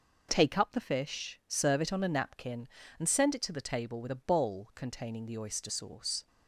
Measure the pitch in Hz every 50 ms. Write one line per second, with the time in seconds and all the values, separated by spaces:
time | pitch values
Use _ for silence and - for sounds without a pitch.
0 | _ _ _ _ _ - - - 160 143 - 190 214 - - 247 - - 147 127
1 | 139 - - - - - - _ _ _ - - - 147 139 139 160 - 196 190
2 | 190 185 156 135 - - - - - 127 120 117 120 - - - - - - -
3 | 165 - - - 277 294 285 240 - - 170 139 - - 139 120 117 117 120 117
4 | 117 120 135 127 _ - 180 165 131 110 95 95 101 - _ - 139 123 - -
5 | 127 117 113 113 113 113 113 110 110 107 - - - 104 - - - 98 - -
6 | - - - - - _ _ _ _